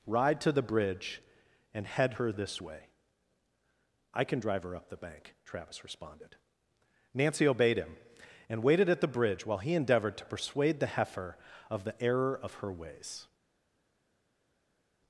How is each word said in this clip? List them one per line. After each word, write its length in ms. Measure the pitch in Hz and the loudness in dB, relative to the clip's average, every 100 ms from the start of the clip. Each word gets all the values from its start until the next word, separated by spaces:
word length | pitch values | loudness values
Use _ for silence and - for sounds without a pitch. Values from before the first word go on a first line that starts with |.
"Ride 360 | - 113 135 156 | 2 4 4 4
to 100 | 165 | 2
the 120 | 139 | 2
bridge 580 | 117 110 101 92 - - _ _ _ _ _ | 2 2 2 -2 -8 -12 _ _ _ _ _
and 120 | 107 | -8
head 300 | 104 - 127 | -4 0 0
her 180 | 113 120 | 2 -4
this 320 | 104 98 - | -2 -6 -6
way. 280 | 87 76 - _ _ _ _ _ _ _ _ _ _ _ _ | -10 -14 -18 _ _ _ _ _ _ _ _ _ _ _ _
I 120 | - | -4
can 140 | 135 139 | -2 0
drive 240 | 107 98 | 0 -2
her 120 | 90 | -4
up 140 | 87 - | -12 -12
the 80 | 92 | -14
bank," 380 | 87 76 - _ | -14 -16 -20 _
Travis 380 | - 90 80 - | -12 -12 -12 -16
responded. 540 | - - 80 78 78 - _ _ _ _ _ _ _ | -16 -14 -14 -16 -20 -20 _ _ _ _ _ _ _
Nancy 340 | 123 151 156 147 | 0 0 4 4
obeyed 300 | 120 117 113 | 6 6 4
him, 200 | 80 82 - - - - - | -2 -14 -20 -20 -20 -20 -8
and 140 | 113 | 2
waited 260 | 120 170 185 | 4 6 4
at 120 | 175 | 2
the 60 | 156 | 0
bridge 380 | 120 113 92 | 2 2 0
while 120 | 107 101 | -2 -4
he 180 | 120 | 0
endeavored 420 | 170 123 120 107 - | 0 4 4 4 -6
to 80 | |
persuade 540 | - 104 - 139 147 147 | -10 -8 -6 0 0 0
the 80 | 131 | -2
heifer 500 | - 113 - 90 - - - - | 0 -2 -2 -10 -12 -20 -20 -8
of 140 | 107 | -6
the 160 | 101 - | -6 -2
error 380 | 120 127 131 131 | 0 2 0 -2
of 160 | 101 | -8
her 180 | - 104 | -8 -8
ways. 560 | 90 80 - - - - _ _ _ _ _ _ _ _ _ _ _ _ _ _ _ _ _ | -8 -12 -14 -14 -16 -18 _ _ _ _ _ _ _ _ _ _ _ _ _ _ _ _ _